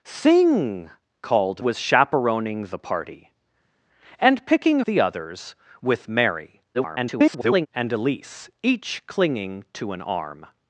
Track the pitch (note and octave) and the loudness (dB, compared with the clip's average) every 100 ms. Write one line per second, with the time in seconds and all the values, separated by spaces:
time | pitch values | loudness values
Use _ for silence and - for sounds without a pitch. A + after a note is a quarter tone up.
0 | - - D4 F4 F4 B3+ B2+ F#2+ E2 - | -18 0 4 6 6 4 0 -6 -12 -20
1 | _ _ - A2+ F#2+ F#2+ B2 A2 - B2+ | _ _ 0 2 2 0 -2 -2 2 4
2 | C#3 C#3+ A#2+ A2+ A2 G#2+ G2+ F#2 - F2 | 4 2 2 0 -4 -6 -8 -10 -4 -6
3 | - D2 _ _ _ _ _ _ _ _ | -6 -16 _ _ _ _ _ _ _ _
4 | - - B3+ C4 - D#4+ D#4+ C#4+ A3+ G3 | -20 0 2 2 0 2 2 0 2 2
5 | F#2+ F2 D#2+ F#2 - - _ - B2 A#2+ | 2 0 -10 -14 -16 -20 _ -6 -2 -2
6 | - A2+ A#2 D#2+ D#2 _ _ B2 C#3+ D#2+ | 0 0 0 0 -12 _ _ -6 -4 -6
7 | A#2+ A#2 - A#2+ D3 F#3+ D#3 B2 A#2+ A2+ | -6 2 0 2 0 2 0 -4 -4 -2
8 | B2+ C3+ - - - _ A#3+ B3 - - | -2 -4 -10 -20 -20 _ -2 -2 -6 -12
9 | - - F3 A#2+ F#2+ F#2+ - - A2 F2+ | -8 -2 0 0 -6 -10 -14 -10 -8 -8
10 | F2+ F2+ D2+ D2 D#2 _ | -4 -6 -6 -12 -20 _